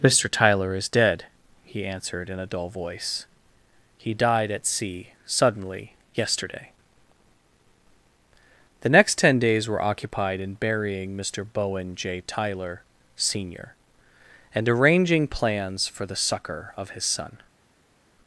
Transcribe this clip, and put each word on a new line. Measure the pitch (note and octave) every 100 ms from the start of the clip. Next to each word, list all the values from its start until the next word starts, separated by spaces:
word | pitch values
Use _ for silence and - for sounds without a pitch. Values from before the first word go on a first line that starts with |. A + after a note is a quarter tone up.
"Mister | C3+ - G#2+
Tyler | - A2 G2+ F#2+
is | F#2+ -
dead," | A#2+ A2 F2 - _ _ _
he | - G#2+
answered | G2 F#2+ - F2+ F2+
in | F#2
a | F#2
dull | F#2 F2
voice. | F#2+ F2 F2+ - - - _ _ _ _ _ _ _
"He | A#2
died | G#2+ A#2+ A#2 G#2+
at | G2+ -
sea, | - G#2 F2+ - _ -
suddenly, | - C3 G#2+ F#2+ F#2+ G#2+ _ _
yesterday." | - G#2+ - - - - _ _ _ _ _ _ _ _ _ _ _ _ _ _ _ _ _ _ _ _ _
The | B2+
next | D#3+ G#3 -
ten | E3 B2+
days | A#2 A2 G#2+
were | G#2
occupied | G#2 G#2 G#2 - G2 F#2+
in | F#2+
burying | G2 A2 A2 G#2 G2 F#2+ G2
Mister | G2 -
Bowen | G#2 - G2+ F#2+ F#2 F2+
J. | F#2+ F2+
Tyler, | - - G#2+ F#2+ F2+ F2+ _ _ _ -
Senior, | - G#2+ F2+ - - _ _ _ _ _ - - _
and | A2+ A2+
arranging | A#2+ C#3+ F3 F3+ E3 D3
plans | - A#2 G#2 F#2+ F#2+ -
for | - G2
the | F#2+
succor | - F2+ - D#2 F#2 -
of | F#2+
his | F#2
son. | - - D2+ - - _ _ _ _ _ _ _